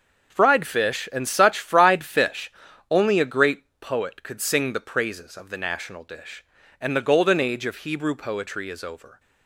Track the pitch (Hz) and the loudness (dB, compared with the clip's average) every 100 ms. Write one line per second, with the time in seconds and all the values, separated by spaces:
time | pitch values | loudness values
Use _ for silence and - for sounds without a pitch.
0 | _ _ _ - 240 269 170 120 110 123 | _ _ _ 2 4 4 2 0 0 -2
1 | - 131 127 - 202 - - 170 180 185 | -8 -6 -4 4 4 4 2 6 6 4
2 | 156 - - - - _ - - _ 170 | 0 0 0 -2 -14 _ -20 -20 _ 2
3 | 214 196 135 127 143 139 _ _ - 127 | 4 2 0 4 2 2 _ _ -6 -4
4 | 95 - - 123 - 147 135 113 - 127 | -4 -10 -16 -8 -2 -2 -2 -6 -6 -4
5 | 117 90 80 - 95 95 90 87 - 90 | -4 -8 -16 -20 -14 -10 -8 -8 -10 -16
6 | 85 80 - - _ _ _ _ 131 135 | -16 -18 -16 -20 _ _ _ _ -4 -2
7 | 120 151 180 180 127 120 123 - 156 156 | 2 2 4 2 0 -4 -8 -8 -10 -6
8 | 151 135 120 104 101 104 95 87 87 82 | -4 -6 -6 -6 -6 -10 -10 -10 -12 -14
9 | 67 - _ _ | -20 -20 _ _